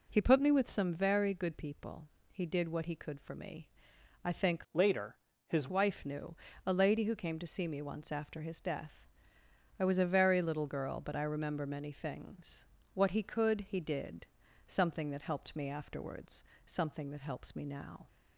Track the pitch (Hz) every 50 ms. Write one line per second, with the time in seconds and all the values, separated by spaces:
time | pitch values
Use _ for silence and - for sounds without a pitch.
0 | _ - - 214 - - 254 269 277 294 294 277 247 - - - 190 180 165 170
1 | 196 196 202 208 202 202 196 175 180 170 156 - - 147 143 - - - 85 -
2 | 147 - _ _ _ _ - - 180 160 180 175 170 165 160 165 160 165 165 -
3 | - - 143 143 - - 143 - - - - 175 160 _ _ - - - - -
4 | - - - _ - 180 170 - - 180 170 - - _ - 151 190 208 - 107
5 | 101 107 - _ _ _ _ _ _ _ - 156 131 131 180 190 202 202 185 -
6 | - 139 143 143 147 - 165 - - - - - _ 190 185 180 196 196 214 214
7 | 220 208 226 - - 165 160 160 175 165 - - 175 165 151 139 147 143 147 147
8 | 147 - 151 147 147 - - 160 151 165 165 - - 185 151 - 156 151 - -
9 | - - _ _ - - _ - _ _ - _ _ _ - - 190 185 185 180
10 | 185 175 180 190 190 185 185 180 170 165 156 156 151 143 - 139 135 135 - 120
11 | 139 147 143 147 151 151 151 151 151 151 151 143 143 139 143 143 147 147 143 -
12 | - 151 139 151 - - - - 160 - - - - _ - - _ _ _ 190
13 | 196 190 175 220 202 - - 226 226 220 220 202 190 - - 185 156 156 147 139
14 | - - 175 170 - _ _ _ _ - - - - - - - 180 170 - -
15 | 151 147 143 147 - - 151 139 - - - 156 143 139 143 147 147 - - -
16 | - - - - - - - - - - - - _ - - - 165 151 - -
17 | 147 139 143 147 135 147 127 - - - - 147 147 143 143 139 - - - -
18 | - - _ _ _ _ _